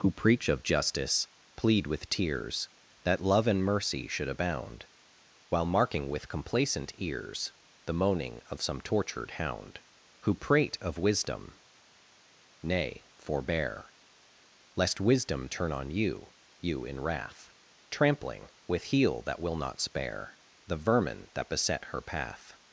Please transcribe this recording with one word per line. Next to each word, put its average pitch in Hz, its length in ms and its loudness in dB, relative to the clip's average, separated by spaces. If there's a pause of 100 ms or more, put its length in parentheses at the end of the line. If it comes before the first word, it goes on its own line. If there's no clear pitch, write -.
Who 98 80 6
preach 113 400 4
of 69 140 2
Justice, 73 640 0 (280)
plead 110 300 4
with 73 240 -4
tears 65 600 -2 (340)
That 90 180 2
Love 98 240 6
and 98 180 4
Mercy 95 440 0
should 69 220 -2
abound, 67 580 -4 (640)
While 85 180 2
marking 87 420 2
with 73 180 -4
complacent 85 720 -2
ears 67 560 -6 (320)
The 82 80 -2
moaning 82 560 0
of 73 140 -6
some 67 180 -4
tortured - 500 -2
hound: 57 500 -6 (400)
Who 104 120 2
prate 143 480 2
of 82 160 -4
Wisdom, 82 600 -2 (1040)
nay, 80 420 -2 (140)
forbear, 69 720 -2 (840)
Lest 90 240 2
Wisdom 95 480 2
turn 85 240 -2
on 67 200 -4
you 80 420 -2 (260)
you 71 260 -2
in 67 140 -8
wrath, 71 520 -6 (400)
Trampling, 64 580 0 (160)
with 87 200 0
heel 98 360 4
that - 180 -4
will 82 160 -2
not 71 240 -4
spare, 53 600 -6 (260)
The 85 120 -2
vermin 78 580 2
that 67 140 -4
beset 76 360 -2
her 64 160 -6
path! - 560 -8 (140)